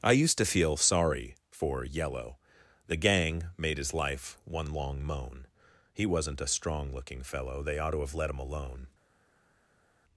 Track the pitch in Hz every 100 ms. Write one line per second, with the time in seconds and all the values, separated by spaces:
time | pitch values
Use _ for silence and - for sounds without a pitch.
0 | - 131 160 - 110 95 80 73 - 90
1 | 82 62 58 - _ - 76 65 64 76
2 | 76 65 58 64 _ _ _ _ - 80
3 | 101 95 80 82 85 - 80 71 69 80
4 | 71 67 - - - 82 78 73 69 69
5 | 73 71 62 65 64 _ _ _ _ -
6 | 104 85 78 69 69 - 87 76 69 65
7 | 64 64 64 69 64 69 71 73 78 78
8 | 71 78 78 67 67 76 67 65 65 _
9 | _ _ _ _ _ _ _ _ _ _
10 | _